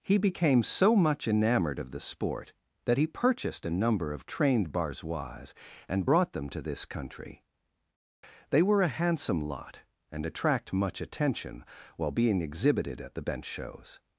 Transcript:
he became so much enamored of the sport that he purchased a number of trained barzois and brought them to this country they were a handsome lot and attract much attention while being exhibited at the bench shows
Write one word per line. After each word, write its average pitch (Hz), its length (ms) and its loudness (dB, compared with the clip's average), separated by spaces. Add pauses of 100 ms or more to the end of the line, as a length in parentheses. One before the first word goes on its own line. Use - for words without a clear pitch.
he 202 160 2
became 175 460 4
so 214 320 4
much 160 320 4
enamored 107 520 2
of 65 120 -8
the 71 80 -8
sport - 540 -6 (320)
that 120 120 2
he 147 100 2
purchased - 580 -2
a 87 40 -2
number 87 420 0
of 73 140 -8
trained 120 460 0
barzois 73 840 -6 (340)
and 92 200 0
brought 170 280 2
them 71 180 -4
to 73 120 -6
this 73 220 -6
country - 580 -10 (1080)
they 147 120 6
were 202 200 4
a 165 60 2
handsome 156 520 0
lot 73 400 -8 (300)
and 78 140 -6
attract 131 480 -2
much 95 280 -2
attention 69 640 -4 (320)
while 78 140 -2
being 107 300 2
exhibited 80 600 -2
at 65 160 -12
the 80 60 -6
bench 73 260 -6
shows - 540 -12 (200)